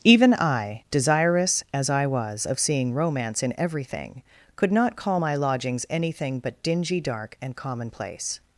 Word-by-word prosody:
Even 235 +2 +10
I, 120 - -1
desirous 165 +5 +3
as 140 -1 0
I 140 0 +2
was 115 -5 -3
of 135 0 -2
seeing 130 -5 +1
romance 135 -8 -1
in 125 -2 -1
everything, 145 -5 -6 0.3
could 200 -1 +1
not 235 +3 +3
call 190 -3 -1
my 155 -4 0
lodgings 130 -3 -1
anything 155 -5 -3
but - - -8
dingy, 175 +2 0
dark, 115 -8 -6
and 130 -1 -9
commonplace. 120 -4 -7
140 Hz, 155 wpm, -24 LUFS, 125-165 Hz, 0.3 s, Even